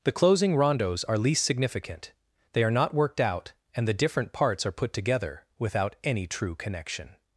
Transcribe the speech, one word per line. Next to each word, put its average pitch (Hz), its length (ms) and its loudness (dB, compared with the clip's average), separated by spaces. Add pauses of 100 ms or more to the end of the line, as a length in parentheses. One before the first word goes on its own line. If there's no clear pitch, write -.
The 143 80 2
closing 185 440 4
rondos 131 520 2
are 110 100 2
least 135 260 2
significant; 123 680 -4 (400)
they 117 100 2
are 110 80 4
not 127 240 2
worked 147 260 0
out, 98 340 -2 (200)
and 117 140 0
the 110 60 2
different 131 380 -2
parts 117 340 0
are 98 60 -2
put - 220 -4
together 98 520 -4 (120)
without 101 460 -2
any 107 220 -2
true 87 280 -4
connection. 82 640 -10 (200)